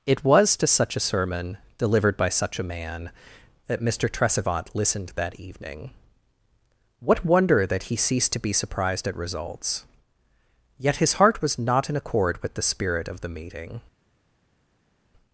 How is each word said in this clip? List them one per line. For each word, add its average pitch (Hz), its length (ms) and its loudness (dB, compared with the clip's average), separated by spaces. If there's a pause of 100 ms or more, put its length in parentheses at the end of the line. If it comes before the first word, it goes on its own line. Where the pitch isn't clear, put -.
It 135 180 0
was 165 340 6
to 156 100 2
such - 280 2
a 123 100 -2
sermon, 92 540 -2 (200)
delivered 104 400 2
by 92 120 2
such - 300 -2
a 95 60 -4
man, 85 460 -8 (560)
that - 140 -4
Mister 117 260 0
Tresevant 95 680 0
listened 101 420 -2
that 87 240 -4
evening. 90 520 -14 (1080)
What 160 240 2
wonder 165 420 4
that 95 160 -2
he 117 140 -4
ceased - 360 0
to 120 60 -4
be 107 140 -2
surprised 95 540 -2
at 95 100 -4
results? 85 680 -6 (960)
Yet 139 180 0
his 156 160 2
heart 214 280 4
was - 180 -2
not 123 300 0
in 147 80 -2
accord 92 440 0
with - 140 -6
the 107 60 -4
spirit 87 480 0
of 92 120 -10
the 87 80 -8
meeting. 85 520 -10 (1500)